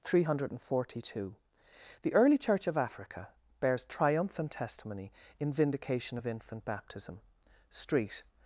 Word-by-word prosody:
(Three 175 -1 +5
hundred 140 -6 -1
forty 125 -3 -2
two) 100 -5 -2 0.7
The - - -1
early 275 +6 +8
church 200 -6 +2
of 165 - -1
Africa - - -4 0.3
bears 125 -1 +2
triumphant 160 +2 +1
testimony 105 -4 -5 0.3
in 145 0 -1
vindication 135 -5 0
of 120 0 -6
infant 115 -1 -8
baptism. 100 -2 -6 0.5
Street. - - +2
130 Hz, 130 wpm, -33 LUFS, 115-155 Hz, 0.7 s, early